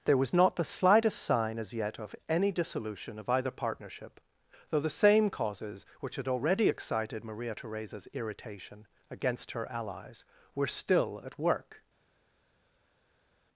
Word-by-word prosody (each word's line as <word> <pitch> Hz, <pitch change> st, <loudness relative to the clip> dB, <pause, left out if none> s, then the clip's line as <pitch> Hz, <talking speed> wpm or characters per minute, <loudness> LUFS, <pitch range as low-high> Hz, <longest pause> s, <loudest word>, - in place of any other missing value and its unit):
There 145 Hz, -, +6 dB
was 130 Hz, -1 st, 0 dB
not 180 Hz, +1 st, +6 dB
the 170 Hz, -, 0 dB
slightest 210 Hz, +7 st, +5 dB
sign 110 Hz, -1 st, +1 dB
as 110 Hz, 0 st, -7 dB
yet 110 Hz, -1 st, -3 dB
of 105 Hz, -2 st, -9 dB
any 175 Hz, +5 st, +2 dB
dissolution 110 Hz, -, -5 dB
of 110 Hz, -, -11 dB
either 130 Hz, +1 st, +2 dB
partnership, -, -, -7 dB, 0.5 s
though 150 Hz, -, +3 dB
the 155 Hz, +2 st, -1 dB
same 210 Hz, +7 st, +6 dB
causes 105 Hz, -, -5 dB
which -, -, -7 dB
had -, -, -6 dB
already 155 Hz, -, +3 dB
excited 110 Hz, 0 st, -1 dB
Maria 115 Hz, +1 st, -6 dB
Theresa's 110 Hz, -2 st, -8 dB
irritation 105 Hz, -1 st, -9 dB, 0.2 s
against 125 Hz, -2 st, -3 dB
her 115 Hz, 0 st, -5 dB
allies 115 Hz, -6 st, -8 dB, 0.3 s
were -, -, +1 dB
still -, -, +1 dB
at -, -, -12 dB
work. -, -, -1 dB
115 Hz, 140 wpm, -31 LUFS, 110-160 Hz, 0.5 s, There